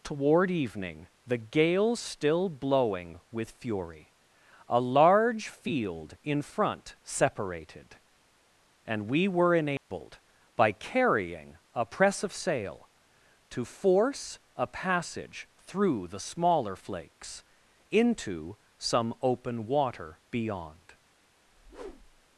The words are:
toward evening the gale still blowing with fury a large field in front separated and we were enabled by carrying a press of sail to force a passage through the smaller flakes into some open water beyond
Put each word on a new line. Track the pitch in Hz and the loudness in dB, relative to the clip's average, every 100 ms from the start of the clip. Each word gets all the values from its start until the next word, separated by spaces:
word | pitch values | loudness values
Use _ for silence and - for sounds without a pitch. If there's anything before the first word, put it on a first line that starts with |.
toward | - 147 139 165 190 | -8 0 4 4 4
evening | 175 123 104 92 78 90 _ | 0 -4 -4 -8 -10 -20 _
the | - 120 | -4 -4
gale | 110 151 165 180 220 | 0 2 4 2 0
still | 240 - - 147 165 190 | -2 -8 -2 0 2 0
blowing | 143 139 135 120 92 87 82 _ | -4 2 2 2 -2 -8 -16 _
with | 113 113 | -8 -8
fury | - 123 101 85 78 - _ _ _ _ - - | -8 -4 -4 -6 -12 -20 _ _ _ _ -20 0
a | 120 | 0
large | 123 135 165 202 233 226 - | 4 6 8 8 4 -2 -10
field | - 202 156 101 82 78 - | -8 -4 -2 -2 -6 -12 -10
in | 151 147 | -2 -2
front | - - 180 82 - - | -2 -2 -2 -2 -12 -18
separated | - - 143 - 98 85 78 - 65 - _ _ _ _ _ _ _ _ | -10 0 0 0 -6 -6 -10 -18 -20 -20 _ _ _ _ _ _ _ _
and | - 110 104 | -6 -4 0
we | 143 196 | 0 2
were | 175 175 | 2 4
enabled | 170 147 139 _ 90 - - _ _ _ - | 4 2 -4 _ -10 -10 -20 _ _ _ 2
by | 110 | 2
carrying | 101 - 254 247 127 87 85 71 73 _ | 2 -2 2 2 2 -2 -8 -14 -20 _
a | 127 | -4
press | 117 - 196 - | -4 4 4 4
of | 202 | -6
sail | - - 139 98 64 - _ _ _ _ _ _ | -4 -4 -2 -4 -10 -18 _ _ _ _ _ _
to | - | -8
force | 117 - 190 185 247 277 - - _ | -8 0 4 6 4 -2 -12 -16 _
a | - 127 | -6 -4
passage | - 185 180 - - 73 - - _ | -4 -2 -2 -2 -10 -10 -14 -18 _
through | - 185 202 117 90 | -10 0 2 2 -4
the | 98 | -10
smaller | - - 170 165 104 | -10 0 2 2 0
flakes | 92 - 92 76 _ - - _ _ _ _ _ | -8 -8 -10 -10 _ -18 -18 _ _ _ _ _
into | 202 240 226 - 85 78 110 _ _ | 4 4 2 -4 -8 -8 -14 _ _
some | - 127 117 117 | 0 2 2 0
open | 131 123 127 120 | 0 0 -4 -8
water | 107 147 131 110 82 78 _ | -2 0 0 -4 -14 -16 _
beyond | 123 110 95 80 80 - - _ _ _ _ _ _ - - 403 - - _ _ | -4 -4 -6 -10 -16 -20 -20 _ _ _ _ _ _ -20 -16 -16 -16 -20 _ _